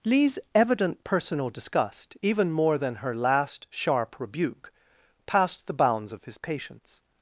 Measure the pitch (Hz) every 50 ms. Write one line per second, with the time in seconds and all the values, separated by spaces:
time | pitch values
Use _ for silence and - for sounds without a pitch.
0 | _ 220 254 277 294 277 262 - - _ _ 214 233 233 240 196 202 175 - _
1 | _ - 196 175 - - 165 147 135 120 - - - - - 165 117 101 - -
2 | - _ - - - 202 220 208 196 170 160 160 156 160 151 143 143 127 117 -
3 | 139 131 117 117 120 127 135 139 143 - - - - _ - - - 165 143 123
4 | 113 - - - 127 107 104 156 175 131 - _ - - _ _ _ _ _ _
5 | _ _ _ _ _ - - 196 185 175 - - _ - 156 131 147 123 113 110
6 | 107 101 110 104 _ - 107 - - 165 156 127 - - - 113 _ - - -
7 | _ _ _ _